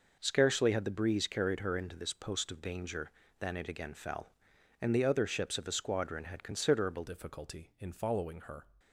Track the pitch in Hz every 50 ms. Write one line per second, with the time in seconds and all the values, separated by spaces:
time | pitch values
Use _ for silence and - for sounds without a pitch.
0 | _ _ _ _ - - - - 135 135 127 - 131 117 104 110 98 104 98 98
1 | 107 113 110 101 - - - 110 98 95 95 - 101 98 90 90 92 87 85 85
2 | 87 - - _ - - 101 92 - - 92 80 82 92 87 90 87 87 90 82
3 | 76 - _ - - _ _ _ 101 92 90 87 85 90 82 - - 73 80 -
4 | - - 71 - - - _ _ _ _ _ _ _ _ _ _ 127 120 117 123
5 | 127 135 139 139 110 95 - - 92 - - - 82 90 - - - - 101 92
6 | 90 82 82 80 78 87 92 101 - - 104 - - - 147 110 98 95 85 85
7 | 85 92 87 - - 87 - - 76 - - 82 80 - _ _ 104 90 87 -
8 | - 113 117 104 87 80 82 82 - - 76 73 - - _ _ _ _